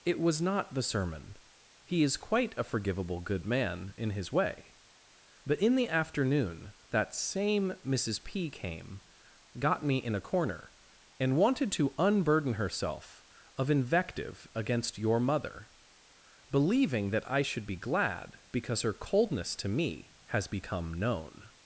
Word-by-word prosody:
It 175 0 +1
was 165 -1 +3
not 190 -3 0
the 130 - 0
sermon: 90 - -3 0.5
he 175 -2 +1
is 145 -2 +2
quite 225 0 +1
a - - +1
forgivable 95 -5 -3
good 95 0 -4
man 115 -4 -1
in 115 -1 -2
his 100 -4 -5
way. - - 0 0.7
But 150 +5 0
in 230 +5 +6
the 250 -2 +2
afternoon 140 - 0 0.2
that - - +1
same 200 -1 0
Missus 125 -5 0
P 175 - -5
came, 90 - -10 0.6
got - - +2
me 135 -2 +3
in 115 -3 -3
a 100 - -5
corner, - - -2 0.5
and 130 +1 +2
wanted 245 - +4
to 140 -4 +2
unburden 160 - +4
herself 100 -4 -4 0.3
of 135 +1 0
invective 150 +5 +1
against 115 0 -1
your 110 +2 +2
mother, 140 +5 -1 0.8
believing 145 - +3
that 110 - -1
I 140 +2 +3
should 120 -6 -3
be 100 - -4
glad, 85 - -1
because - - -1
her - - 0
coldness 215 +2 +1
to 100 - -3
me 150 +9 -2 0.2
has - - +1
become 85 -4 -5
known! 95 -5 -4
130 Hz, 145 wpm, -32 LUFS, 100-170 Hz, 0.8 s, in